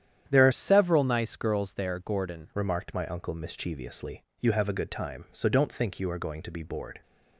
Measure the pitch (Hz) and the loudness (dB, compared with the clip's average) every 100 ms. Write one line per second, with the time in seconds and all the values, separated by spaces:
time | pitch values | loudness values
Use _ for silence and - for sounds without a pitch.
0 | _ _ _ 135 131 - - 196 175 160 | _ _ _ 6 6 6 6 6 6 4
1 | 131 120 113 - 113 104 101 - 92 90 | 4 0 -2 -2 0 2 0 -2 -4 -4
2 | - 101 92 82 76 101 101 87 - 92 | -2 -2 -2 -6 -6 -4 0 -2 -2 -6
3 | 82 85 - 82 80 - 85 73 62 - | -4 -4 -6 -6 -6 -6 -6 -6 -8 -8
4 | 73 - _ _ 117 107 104 98 82 - | -8 -10 _ _ 0 2 0 -2 -4 -4
5 | 78 65 - - 110 131 143 - 110 - | -6 -8 -14 -2 2 2 0 -2 -4 -2
6 | 92 87 85 76 82 82 80 78 64 - | -4 -2 -4 -6 -8 -10 -8 -8 -8 -14
7 | _ _ _ | _ _ _